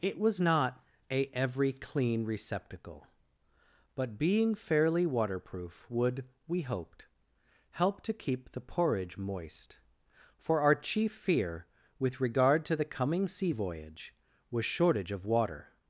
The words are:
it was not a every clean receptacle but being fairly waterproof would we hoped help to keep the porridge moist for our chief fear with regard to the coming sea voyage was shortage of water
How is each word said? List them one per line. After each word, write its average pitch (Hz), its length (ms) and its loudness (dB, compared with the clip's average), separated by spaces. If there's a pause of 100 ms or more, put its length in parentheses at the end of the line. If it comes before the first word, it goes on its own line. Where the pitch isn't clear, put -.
it 190 160 -4
was 208 240 0
not 156 420 2 (280)
a 135 220 0
every 131 400 0
clean 120 500 -2
receptacle 98 840 -8 (880)
but 120 220 -6
being 208 380 2
fairly 160 500 2
waterproof 98 840 -4
would 123 340 0 (240)
we 175 140 -2
hoped 120 460 -8 (640)
help 196 320 0
to 220 100 -4
keep 127 380 -4
the 127 100 -8
porridge 104 560 -2
moist 95 600 -8 (580)
for 160 240 0
our 147 140 8
chief 214 360 -2
fear 90 560 0 (320)
with 127 220 0
regard 131 440 4
to 165 100 0
the 151 80 -2
coming 160 420 0
sea 185 240 -2
voyage 85 680 -6 (360)
was 117 160 -2
shortage 113 460 2
of 95 120 -6
water 104 460 0 (200)